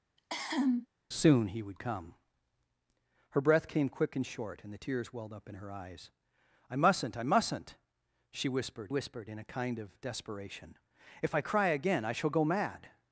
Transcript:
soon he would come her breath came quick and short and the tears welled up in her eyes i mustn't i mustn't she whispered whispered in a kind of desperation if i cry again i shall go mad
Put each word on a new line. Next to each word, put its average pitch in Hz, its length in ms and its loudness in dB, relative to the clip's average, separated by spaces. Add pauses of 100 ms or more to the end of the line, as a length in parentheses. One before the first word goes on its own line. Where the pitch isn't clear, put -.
(1120)
soon 127 360 8
he 107 140 -6
would 98 160 -10
come 95 360 -6 (1160)
her 143 100 4
breath 156 260 4
came 143 220 0
quick - 260 -2
and 131 100 -2
short - 380 -10
and 104 80 -12
the 101 60 -12
tears 127 340 -6
welled 110 220 -12
up 104 160 -14
in 101 60 -12
her 98 140 -10
eyes 92 400 -12 (600)
i 123 60 -4
mustn't 147 420 4
i 117 40 -4
mustn't 143 540 0 (540)
she - 180 -6
whispered 120 460 -4
whispered 120 420 -6
in 107 80 -10
a 107 80 -12
kind 123 340 -4
of 101 220 -14
desperation 101 760 -10 (440)
if - 120 -2
i 156 60 2
cry 202 280 2
again 147 360 2
i 113 80 0
shall - 180 0
go 156 140 4
mad 160 460 -2 (220)